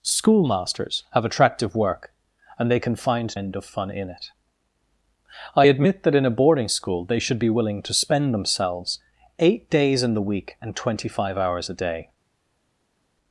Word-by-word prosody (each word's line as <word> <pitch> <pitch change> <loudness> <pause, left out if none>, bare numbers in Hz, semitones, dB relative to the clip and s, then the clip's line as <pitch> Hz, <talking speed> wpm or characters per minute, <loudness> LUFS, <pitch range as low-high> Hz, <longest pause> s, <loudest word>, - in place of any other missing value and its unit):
"Schoolmasters 165 - +1
have - - +1
attractive - - +2
work - - -2 0.5
and 120 0 -1
they 120 0 +3
can 120 0 -3
find 120 -4 -3
end 100 -1 -8
of 100 0 -8
fun 100 0 -7
in 100 -2 -8
it. 90 - -14 1.2
I 140 0 +8
admit 145 +8 +4
that 160 -4 +4
in 135 -2 +4
a - - +3
boarding 130 0 +3
school 90 -3 -2
they 115 +6 -1
should 130 0 -1
be 115 0 +1
willing 110 -3 -1
to - - -7
spend 145 -4 +2
themselves, 90 -3 -2 0.4
eight 175 +7 +2
days 140 -5 +3
in 120 -3 0
the 105 - -1
week 100 -2 -6
and - - -11
twenty - - -4
five 95 -1 -4
hours 90 -2 -2
a 95 - -9
day. 85 -2 -6
115 Hz, 170 wpm, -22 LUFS, 95-135 Hz, 1.2 s, I